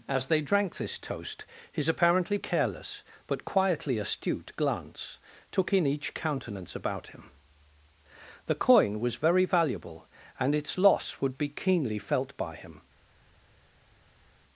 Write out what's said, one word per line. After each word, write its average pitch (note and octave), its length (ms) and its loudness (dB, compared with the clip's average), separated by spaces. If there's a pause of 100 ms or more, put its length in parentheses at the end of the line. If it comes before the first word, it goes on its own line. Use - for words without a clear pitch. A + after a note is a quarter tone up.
As C3+ 200 0
they D#3 140 2
drank G3+ 360 0
this - 200 -6
toast, - 480 -8 (260)
his C#3+ 180 -2
apparently F3 500 2
careless, A#2+ 640 -2 (240)
but C3+ 180 -2
quietly F3 520 0
astute, G#2 580 -4
glance G2 640 -4 (340)
took F#3 220 2
in F3+ 120 4
each C#3+ 280 -2
countenance A2 640 -4
about G2 320 -4
him. - 240 -18 (1160)
The D3+ 100 2
coin A#2+ 440 6
was A#2 160 0
very F3+ 300 4
valuable A2 600 -2 (320)
and C#3+ 160 2
its D3 220 -4
loss - 420 4
would C3 180 -2
be D3 120 -2
keenly D3 480 0
felt C3+ 400 -2
by E2 180 -4
him. D#2+ 280 -16 (1700)